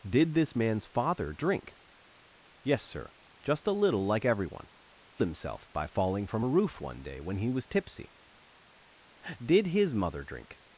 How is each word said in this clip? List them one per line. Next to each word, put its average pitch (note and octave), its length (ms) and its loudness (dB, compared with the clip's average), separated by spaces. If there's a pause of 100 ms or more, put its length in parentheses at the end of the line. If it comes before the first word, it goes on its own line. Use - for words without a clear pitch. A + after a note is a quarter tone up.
"Did D3+ 260 4
this D#3+ 220 2
man's A2 320 2
father B2 440 -2
drink?" - 480 -4 (840)
"Yes, C3 180 2
sir; - 320 -4 (300)
just - 240 0
a G#3 40 2
little G3 320 4
like G#2+ 220 2
everyone. G2+ 420 0 (520)
Himself D#2 540 -2
by D2+ 140 -2
falling G2 380 0
from A2 200 -2
a B2+ 40 0
roof E3+ 320 0
one C2 220 -8
day C2+ 180 -10
when F#2 200 -4
he A2+ 100 0
was B2+ 160 -2
tipsy." - 460 -6 (1300)
"Did F3+ 240 4
his F3 280 2
mother E2 280 0
drink?" - 380 -14 (160)